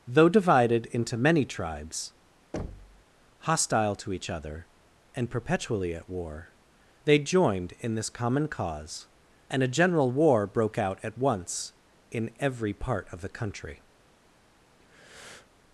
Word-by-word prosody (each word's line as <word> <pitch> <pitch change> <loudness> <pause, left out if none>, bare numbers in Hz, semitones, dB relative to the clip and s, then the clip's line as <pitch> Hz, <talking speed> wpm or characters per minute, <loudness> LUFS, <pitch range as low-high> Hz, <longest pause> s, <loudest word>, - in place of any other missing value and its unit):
Though 155 +7 +8
divided 120 - +5
into 120 0 -3
many 145 +3 +4
tribes, 80 -7 -7 1.3
hostile 160 -11 +2
to 100 - -7
each 90 - -7
other 80 +1 -9 0.5
and 120 -1 -4
perpetually 120 - -3
at 85 - -13
war, 85 -3 -10 0.6
they 150 -1 +7
joined 145 - +2
in 115 -2 -4
this 110 -1 -3
common 125 +5 -1
cause, 80 - -8 0.4
and 135 - 0
a 130 - +3
general 155 -1 +4
war 130 -7 +5
broke 110 +2 -1
out 95 0 -1
at 110 +1 -8
once 120 -9 -2 0.4
in 115 -1 -4
every 120 -7 -2
part - - -5
of - - -13
the - - -9
country. - - -10
115 Hz, 125 wpm, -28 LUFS, 95-145 Hz, 1.3 s, Though